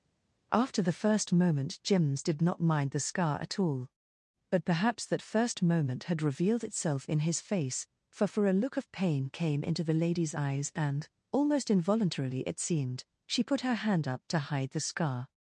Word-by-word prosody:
After 240 Hz, -1 st, +3 dB
the 180 Hz, -1 st, +2 dB
first 215 Hz, +3 st, +1 dB
moment 175 Hz, -4 st, +3 dB
Jims 150 Hz, -9 st, +2 dB
did 170 Hz, -1 st, -1 dB
not 175 Hz, +2 st, +2 dB
mind 155 Hz, -4 st, +2 dB
the 150 Hz, -, -1 dB
scar 150 Hz, 0 st, 0 dB
at 165 Hz, +5 st, -5 dB
all. 135 Hz, -9 st, 0 dB, 0.6 s
But 185 Hz, -3 st, +2 dB
perhaps 195 Hz, +8 st, +1 dB
that 170 Hz, -3 st, -2 dB
first 220 Hz, -1 st, 0 dB
moment 165 Hz, -8 st, +1 dB
had 170 Hz, -2 st, -2 dB
revealed 175 Hz, -, +1 dB
itself 165 Hz, -11 st, -2 dB
in 155 Hz, -2 st, +2 dB
his 160 Hz, 0 st, +1 dB
face, 145 Hz, -11 st, -2 dB, 0.3 s
for 210 Hz, -, +1 dB
for 205 Hz, +1 st, +1 dB
a 190 Hz, -, +4 dB
look 245 Hz, +9 st, +1 dB
of 270 Hz, -, -3 dB
pain 150 Hz, -7 st, 0 dB
came 150 Hz, -1 st, -1 dB
into 165 Hz, +2 st, -1 dB
the 160 Hz, -1 st, +1 dB
lady's 170 Hz, 0 st, +1 dB
eyes 140 Hz, -1 st, -2 dB
and, 150 Hz, -1 st, -2 dB, 0.2 s
almost 280 Hz, -2 st, +2 dB
involuntarily 170 Hz, -, +1 dB
it -, -, -6 dB
seemed, 135 Hz, -7 st, -2 dB, 0.2 s
she 245 Hz, -, +1 dB
put 270 Hz, +1 st, 0 dB
her 255 Hz, -1 st, +1 dB
hand 205 Hz, -, +1 dB
up 130 Hz, -1 st, -4 dB
to 170 Hz, -, +1 dB
hide 140 Hz, -3 st, -2 dB
the 160 Hz, -, -4 dB
scar. 135 Hz, -4 st, -2 dB
170 Hz, 185 wpm, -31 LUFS, 145-200 Hz, 0.6 s, a